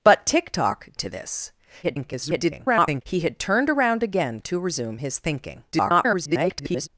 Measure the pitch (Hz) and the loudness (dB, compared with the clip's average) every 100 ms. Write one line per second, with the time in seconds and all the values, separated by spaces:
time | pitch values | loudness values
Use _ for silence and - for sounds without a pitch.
0 | 214 202 - 320 339 - 110 - - - | 8 8 4 0 0 -2 0 -2 -12 -12
1 | 95 - - - - _ _ - 175 147 | -10 -10 -12 -12 -12 _ _ -8 -6 -6
2 | 131 127 143 175 170 123 120 226 165 139 | -8 -10 -4 -2 -2 -2 0 2 2 -2
3 | - 185 165 - - 214 285 285 240 226 | -4 -2 -2 -4 -2 0 2 2 0 0
4 | 220 185 135 113 - 180 180 156 113 110 | -2 0 -2 -4 -6 -4 -4 -4 -6 -6
5 | 139 - 170 143 - 123 - - 196 175 | -8 -6 -6 -6 -8 -16 -4 0 4 4
6 | - 190 147 165 175 - 139 180 - | 4 0 0 0 0 -2 -4 -4 -4